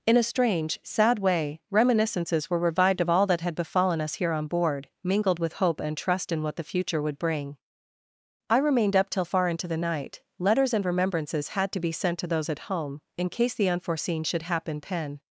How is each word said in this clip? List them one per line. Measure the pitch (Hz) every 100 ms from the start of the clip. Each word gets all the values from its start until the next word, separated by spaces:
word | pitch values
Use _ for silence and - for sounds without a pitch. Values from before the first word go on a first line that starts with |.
| -
In | 240
a |
strange, | 233 - 247 175 156 -
sad | - - 220 226
way, | 190 175 147 151 _
reminiscences | 202 247 226 220 180 170 160 -
were | 170
revived | 170 165 185 190
of | 170
all | 175 196
that | 170
had | 170
befallen | 160 165 185 185 160
us | 156
here | - 170
on | 160 151
board, | 175 170 143 131 _
mingled | 180 202 202 170
with | 165
hope | - 180 160
and | 151
trust | 156 - 180 -
in | 160
what | 156
the | -
future | 160 180 185 156
would | 151 143
bring. | 165 156 143 143 _ _ _ _ _ _ _ _ _
I | 240
remained | 302 262 208 190
up | 196
till | 202
far | 170 185 180
into | 170 165
the | 160
night; | 170 156 - - _ _
letters | 185 233 262
and | 214
remembrances | 185 180 190 170 151 151 -
had | 196 196
to | 185
be | 165
sent | 160 180 170
to | 160
those | 165 156
at | 151 -
home, | 185 147 143 _
in | - 180
case | - 240
the | - 190
unforeseen | 175 - 160 - 160
should | 156 170
happen | 160 170 - 151
pen. | - 175 147 143 _ _